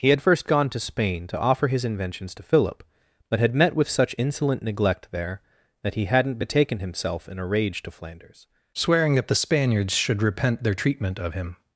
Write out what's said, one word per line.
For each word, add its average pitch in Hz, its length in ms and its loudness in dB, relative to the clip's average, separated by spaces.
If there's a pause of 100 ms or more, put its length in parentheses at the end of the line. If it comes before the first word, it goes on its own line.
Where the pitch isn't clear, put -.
He 127 80 4
had 139 100 6
first - 280 2
gone 147 240 2
to 117 80 -6
Spain 90 480 -4
to - 100 -6
offer 131 300 0
his 127 180 -2
inventions 95 480 -6
to - 100 -16
Philip, - 420 0 (460)
but 110 100 0
had 117 140 2
met 160 220 4
with 156 140 2
such - 260 0
insolent 139 460 -2
neglect 104 480 0
there 87 320 -6 (400)
that 101 140 -2
he 110 80 0
hadn't 127 340 2
betaken 123 400 0
himself 90 500 -6
in 92 120 -10
a 92 40 -4
rage 101 380 -2
to - 80 -10
Flanders, - 560 -18 (260)
swearing 160 440 2
that 127 100 2
the - 80 0
Spaniards 120 580 2
should 107 300 0
repent 113 400 0
their 104 140 0
treatment 95 440 -2
of 87 140 -6
him. 87 240 -8 (180)